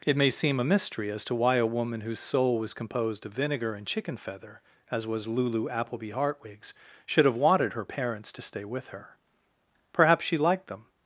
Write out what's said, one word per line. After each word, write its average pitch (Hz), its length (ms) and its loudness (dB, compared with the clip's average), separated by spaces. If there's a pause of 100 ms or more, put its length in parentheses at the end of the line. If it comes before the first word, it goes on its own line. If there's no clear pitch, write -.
It 139 120 2
may 139 140 4
seem 139 280 0
a 123 40 0
mystery 127 480 0
as 107 140 -6
to 123 100 -2
why 123 220 4
a 120 80 4
woman 117 360 -2
whose 110 180 -6
soul 127 380 2
was 110 160 -4
composed 113 520 -4
of 104 80 -10
vinegar 120 420 -4
and 104 100 -12
chicken 160 320 -6
feather, 98 440 -12 (280)
as 113 160 -2
was 110 220 -4
Lulu 113 420 0
Appleby 117 400 -6
Hartwig's, 113 640 -6 (320)
should 151 200 6
have 127 100 6
wanted 143 380 4
her 110 120 -6
parents 117 460 -6
to - 100 -10
stay 104 240 -8
with 120 220 -8
her. - 300 -16 (760)
Perhaps 160 320 6
she 165 120 0
liked 175 300 2
them. 104 180 -10 (200)